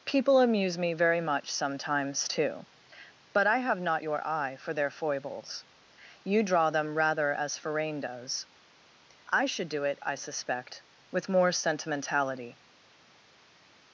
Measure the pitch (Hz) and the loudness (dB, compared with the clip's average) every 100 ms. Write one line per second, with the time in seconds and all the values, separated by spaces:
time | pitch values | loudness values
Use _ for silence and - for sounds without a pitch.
0 | - 277 254 262 247 214 185 170 175 160 | 2 2 6 6 6 4 0 0 -2 2
1 | 170 170 160 143 - - 143 139 - 143 | 2 4 0 -2 -2 -4 -2 -4 -2 -2
2 | 139 143 - - 139 - - - - - | 0 -4 -4 0 -2 -2 -14 -20 -20 -20
3 | - - - 202 202 247 247 196 180 156 | -20 -20 -4 0 2 2 0 -2 0 -2
4 | 156 147 - 156 135 131 - 151 143 - | -2 -4 -2 -2 -4 -6 -6 -2 -2 -2
5 | 160 139 135 101 - - - - - - | -2 -2 -4 -10 -10 -14 -16 -20 -20 -20
6 | - - 185 208 202 180 160 156 151 151 | -20 -12 0 2 4 4 4 2 0 2
7 | 156 156 147 - 147 - 160 151 156 151 | 2 2 0 0 -4 -4 -4 -2 -2 -4
8 | 127 123 127 - - - - - - - | -6 -8 -8 -8 -8 -20 -20 -20 -20 -20
9 | - - - 196 262 - 170 151 143 143 | -20 -20 -2 0 0 -2 -4 -2 -2 -2
10 | - 139 - 143 - 127 - - - - | -4 -6 -6 -8 -4 -4 -6 -18 -20 -20
11 | - 180 - 185 180 175 165 160 165 147 | -4 -4 2 4 6 4 0 -2 -2 -4
12 | 135 147 135 131 120 - - - - _ | 0 0 0 -4 -10 -16 -20 -20 -20 _
13 | - - - - - - - - - | -20 -20 -20 -20 -20 -20 -20 -20 -20